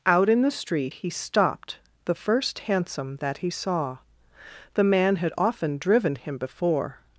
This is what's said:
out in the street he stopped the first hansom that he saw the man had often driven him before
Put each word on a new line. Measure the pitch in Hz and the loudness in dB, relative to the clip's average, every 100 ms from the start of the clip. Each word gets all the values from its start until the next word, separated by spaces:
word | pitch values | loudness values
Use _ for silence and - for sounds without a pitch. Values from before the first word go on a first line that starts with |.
| - | 4
out | 175 196 | 4 4
in | 233 | 4
the | 277 | 2
street | - - 160 135 | -2 -4 -2 -4
he | - 175 | -6 -8
stopped | - - 214 170 - - - _ _ | -8 -2 2 2 0 -14 -20 _ _
the | - | -6
first | 170 - 240 - - | -4 0 0 -2 -8
hansom | - 190 175 - 135 | -2 -2 -2 -8 -8
that | 139 143 139 | -6 -6 -4
he | 180 | -6
saw | - 196 175 139 131 _ _ _ - - - - | -4 -2 -2 -2 -8 _ _ _ -20 -20 -20 -6
the | - | 2
man | 202 190 190 | 4 4 4
had | 190 165 - | 2 -2 0
often | 202 - 156 143 | -2 0 -4 -2
driven | 180 226 196 143 | 2 2 2 -4
him | - 135 | -8 -8
before | 131 - 175 151 101 - _ | -8 -2 0 0 -2 -8 _